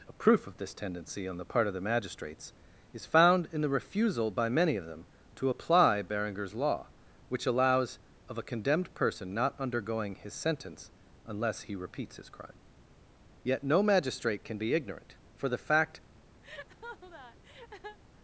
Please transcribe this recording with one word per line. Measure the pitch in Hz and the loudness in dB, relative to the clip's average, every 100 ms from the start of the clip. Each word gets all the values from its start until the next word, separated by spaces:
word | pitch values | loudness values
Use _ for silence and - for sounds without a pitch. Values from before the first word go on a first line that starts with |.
| - | -20
A | |
proof | - - 233 - | 2 6 6 2
of | - | -12
this | 98 | -12
tendency | - 101 87 82 - 92 | -8 -8 -8 -8 -8 -6
on | 87 | -8
the | |
part | 90 123 107 | -2 0 0
of | |
the | 92 | -2
magistrates | 101 117 98 - 78 78 - - - - - | 0 -2 -2 -10 -12 -10 -16 -18 -20 -20 -16
is | 117 | -16
found | - 160 175 185 160 | 2 6 8 6 0
in | 156 | -2
the | 151 | 0
refusal | 135 - 202 226 127 110 | 0 -2 0 0 2 0
by | 95 113 | 0 2
many | 135 175 | 4 2
of | 107 | 2
them | 82 82 - - - | -4 -12 -14 -20 -20
to | - 135 | -2 -2
apply | 127 - 175 143 104 | -2 4 6 8 4
Berenger's | 92 104 104 98 98 | 0 -2 -2 -4 -6
law, | 107 143 82 - - - - - | -2 -2 -2 -6 -20 -20 -20 -6
which | 127 135 | -2 0
allows | 120 131 131 123 - - - - | 4 4 4 2 -6 -20 -20 -10
of | 113 | -8
a | |
condemned | - 117 107 160 180 | -4 -2 2 2 0
person | - 123 - 92 | 0 0 0 -6
not | 104 127 - | 0 -2 -2
undergoing | 131 120 104 113 104 98 | -4 -4 -2 -4 -4 -8
his | 104 | -12
sentence | - - 151 90 80 - - - - - | -4 -4 -4 -8 -14 -18 -20 -20 -18 -8
unless | 104 113 98 | -2 -2 -2
he | - 98 | -8 -8
repeats | 90 - 113 - | -6 -8 -10 -12
his | - | -18
crime. | - - - - - - - - - - - | -16 -18 -18 -20 -20 -20 -20 -20 -20 -20 -6
Yet | 127 127 | -2 -2
no | 139 160 | 4 4
magistrate | 208 190 135 - 117 104 | 6 4 2 -2 -2 -2
can | - 107 | -6 -4
be | 110 | 0
ignorant, | 156 120 85 - - - | 0 -2 -12 -14 -20 -20
for | - 135 | -6 -4
the | 120 | -4
fact | - 156 156 - - - - - - 554 554 - 466 440 359 320 247 226 - - 466 381 415 427 - - | 2 2 2 -6 -20 -20 -20 -20 -18 -16 -16 -14 -14 -14 -16 -18 -18 -20 -20 -20 -18 -14 -14 -16 -20 -20